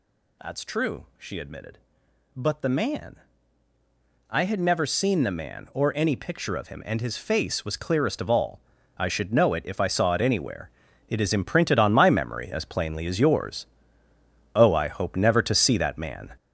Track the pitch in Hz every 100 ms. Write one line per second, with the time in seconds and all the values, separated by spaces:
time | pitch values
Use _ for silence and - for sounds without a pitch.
0 | _ _ _ _ 85 87 - 214 247 80
1 | - _ - 95 71 76 50 - _ _
2 | _ _ _ 127 135 147 131 135 247 302
3 | - - _ _ _ _ _ _ _ _
4 | _ _ _ 117 185 208 175 170 143 -
5 | 196 185 113 85 71 50 - - 143 -
6 | 160 127 - - - 80 - 73 - 110
7 | 120 - - 220 98 - 107 - - 160
8 | 120 - 92 117 65 - _ _ _ -
9 | 92 - 95 120 170 82 82 - 95 -
10 | 92 87 123 107 62 50 - _ _ _
11 | _ 110 107 104 92 165 170 143 104 113
12 | 185 104 60 58 60 73 - - 80 80
13 | 85 92 147 135 52 - - _ _ _
14 | _ _ _ _ _ 107 117 78 76 -
15 | 92 92 107 113 - 107 - 107 76 69
16 | 80 50 55 - _